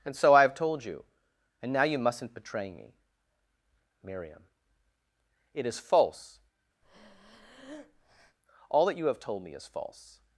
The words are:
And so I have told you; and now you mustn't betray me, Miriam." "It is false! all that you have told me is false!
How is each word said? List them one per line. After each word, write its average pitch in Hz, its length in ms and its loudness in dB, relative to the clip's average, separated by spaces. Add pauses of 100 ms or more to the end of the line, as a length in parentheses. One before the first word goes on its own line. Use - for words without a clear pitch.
And 139 100 -8
so 147 180 6
I 139 80 10
have 135 140 4
told 160 280 -4
you; 95 200 -12 (580)
and 123 100 -6
now 135 120 2
you 147 160 0
mustn't 120 340 -2
betray 104 380 -8
me, 58 220 -20 (1080)
Miriam." 90 420 -12 (1080)
"It 143 120 -6
is 117 140 -4
false! - 600 2 (2250)
all 151 140 2
that 180 140 -2
you 156 80 -4
have 127 120 -2
told 101 240 -8
me 80 120 -16
is 69 120 -16
false! - 540 -16 (160)